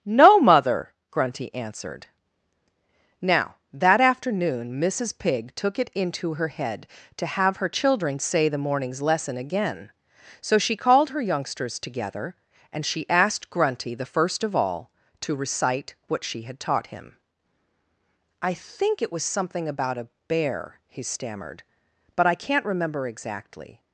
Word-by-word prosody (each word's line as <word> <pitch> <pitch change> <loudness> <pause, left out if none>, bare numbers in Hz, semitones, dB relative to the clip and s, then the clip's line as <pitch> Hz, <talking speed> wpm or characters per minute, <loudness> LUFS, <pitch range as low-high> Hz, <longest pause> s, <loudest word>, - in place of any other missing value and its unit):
"No, 310 - +10
Mother!" - - +6 0.2
Grunty 130 -1 -3
answered. 115 -4 -9 1.1
Now, - - +2 0.2
that 185 - +6
afternoon 175 - +1
Missus 195 - -1
Pig 120 +2 -3
took 200 -1 -3
it 255 -2 -2
into 175 -3 -3
her 160 +1 -1
head 145 - -7 0.3
to - - -3
have 190 0 +1
her 185 - -2
children 170 - +1
say 155 +2 +2
the 150 - -3
morning's 140 -2 -3
lesson 155 -3 0
again. 180 +12 -4 0.5
So 215 - +3
she 215 +2 +1
called 260 +6 +5
her 300 - -3
youngsters 140 - -4
together. 125 - -7 0.4
And 150 0 -5
she 155 0 -3
asked 180 +4 +3
Grunty 130 -7 -1
the 130 - -7
first 165 - 0
of 210 -5 -2
all 90 -3 -1 0.3
to 155 - -3
recite 135 -1 -2
what - - -4
she 115 - -6
had 130 +3 -13
taught - - -2
him. - - -17 1.3
"I 180 0 0
think 405 - -3
it - - -2
was 165 -3 -4
something 180 -4 -3
about 130 -4 -3
a 120 -1 -9 0.2
bear," 160 -5 -3
he - - -12
stammered, - - -8 0.5
"but 175 0 +5
I 175 - +4
can't 280 +6 0
remember 165 -9 -3
exactly." 115 - -11
160 Hz, 150 wpm, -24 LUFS, 130-195 Hz, 1.3 s, No